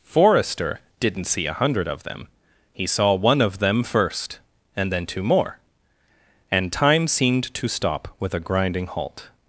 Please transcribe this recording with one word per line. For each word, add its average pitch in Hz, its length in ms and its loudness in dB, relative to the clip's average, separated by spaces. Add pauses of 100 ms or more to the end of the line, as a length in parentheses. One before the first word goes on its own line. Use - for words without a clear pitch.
Forrester 160 760 2 (180)
didn't 95 260 -2
see 87 200 -2
a 73 80 -4
hundred 120 340 0
of 73 160 -8
them. - 240 -12 (460)
He 92 140 -6
saw 101 260 4
one 113 280 4
of 95 180 0
them 104 240 2
first, - 560 -2 (360)
and 95 160 -2
then 87 140 -4
two 92 180 -6
more. 139 360 0 (920)
And 95 200 0
time 156 360 2
seemed 127 460 0
to - 140 -6
stop 82 400 -4 (120)
with 95 140 -4
a 87 60 -4
grinding 92 480 -2
halt. - 420 -10 (200)